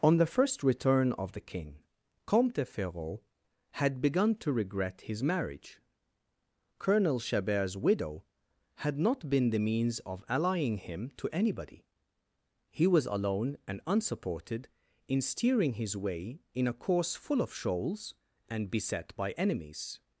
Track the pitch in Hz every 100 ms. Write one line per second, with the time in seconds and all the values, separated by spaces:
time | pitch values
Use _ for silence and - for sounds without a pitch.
0 | 151 165 165 - 277 - 135 127 135 135
1 | 127 - 95 101 - 90 76 71 _ _
2 | _ _ - 220 254 190 127 - 95 87
3 | 80 104 _ _ _ _ _ - 139 131
4 | 143 156 214 214 156 123 98 98 92 -
5 | - 107 139 185 90 71 - - _ _
6 | _ _ _ _ _ _ _ _ - 214
7 | 185 123 - 110 98 101 95 95 135 208
8 | 80 78 _ _ _ _ _ - 147 143
9 | 185 269 143 135 123 110 107 113 117 117
10 | - 92 - 131 180 185 135 104 - 85
11 | 123 - - 170 220 113 80 - _ _
12 | _ _ _ _ _ _ _ - 185 175
13 | 120 101 101 98 127 143 - 98 - 208
14 | - 113 92 80 - 113 - _ _ _
15 | - 135 - - 240 254 151 107 110 104
16 | 98 85 98 147 _ 127 123 120 - 175
17 | 165 - - 285 - - 110 90 117 208
18 | - - _ _ _ 113 101 110 - 92
19 | - - 98 - 196 123 76 - - -
20 | _ _